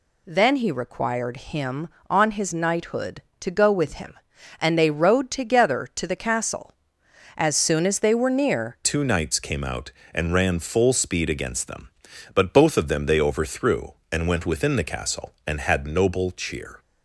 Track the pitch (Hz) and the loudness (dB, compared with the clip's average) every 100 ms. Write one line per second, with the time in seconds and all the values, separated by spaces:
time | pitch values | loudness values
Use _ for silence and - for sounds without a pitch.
0 | _ _ - 165 233 277 226 127 120 - | _ _ -6 2 2 2 -2 -4 -8 -4
1 | 127 123 123 127 - 156 131 131 165 _ | -4 -2 -6 -8 -8 -6 -4 -6 -10 _
2 | _ 185 214 208 190 165 165 170 - 117 | _ 2 2 0 -6 -2 -2 -2 -4 -8
3 | 101 87 _ _ 190 180 208 196 147 - | -8 -10 _ _ -6 2 2 4 -2 -4
4 | - - _ _ - - 160 165 160 147 | -16 -18 _ _ -20 -4 0 4 4 4
5 | 170 254 262 - 226 247 202 120 - - | 4 4 0 -6 2 4 4 0 -4 -10
6 | 175 185 226 226 214 - - _ _ _ | -6 -6 -2 -2 -4 -8 -12 _ _ _
7 | _ _ - - 156 - - 160 180 202 | _ _ -20 -2 0 0 2 2 2 2
8 | 214 233 254 262 277 139 113 - - 147 | 2 2 2 2 0 0 -4 -6 -4 0
9 | 139 92 76 - - 71 67 62 - _ | 0 0 0 -4 -4 -6 -4 -6 -10 _
10 | - - 82 90 92 85 - 117 120 123 | -8 -4 0 2 2 0 0 2 4 2
11 | - 87 78 69 65 - - - - _ | -2 -2 -2 -2 -4 -6 -10 -12 -16 _
12 | - - - - 95 139 156 120 76 76 | -20 -20 -2 0 6 6 6 4 0 -2
13 | 73 78 73 69 73 - 127 73 - _ | 2 2 2 0 -6 -2 -2 -2 -6 _
14 | _ 82 82 87 85 78 143 127 - 57 | _ -2 0 0 -2 -2 0 -2 -4 -6
15 | 50 - - _ - 76 - 73 71 80 | -6 -8 -10 _ -8 -6 -2 -2 0 0
16 | 95 92 92 - - 62 - - _ _ | 0 0 -4 -6 -12 -10 -14 -20 _ _